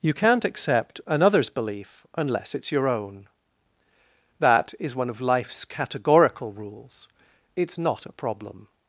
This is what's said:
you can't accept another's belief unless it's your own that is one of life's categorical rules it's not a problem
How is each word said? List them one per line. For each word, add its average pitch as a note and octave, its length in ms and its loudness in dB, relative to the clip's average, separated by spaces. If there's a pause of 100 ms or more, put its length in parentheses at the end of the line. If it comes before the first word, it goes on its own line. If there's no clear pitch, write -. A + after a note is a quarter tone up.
you D#3 140 0
can't A#3 280 2
accept - 640 -2
another's E3+ 440 4
belief G#2 580 -8 (100)
unless C#3 380 -4
it's - 160 -8
your C3+ 160 0
own G2+ 380 -4 (1160)
that A#2 400 4
is C3+ 160 -6
one B2 140 -4
of A2 100 -10
life's B2+ 460 -2
categorical C3+ 880 2
rules G#2+ 560 -16 (460)
it's F3 220 -4
not E3 280 -2
a - 80 -16
problem G#2 540 -8 (200)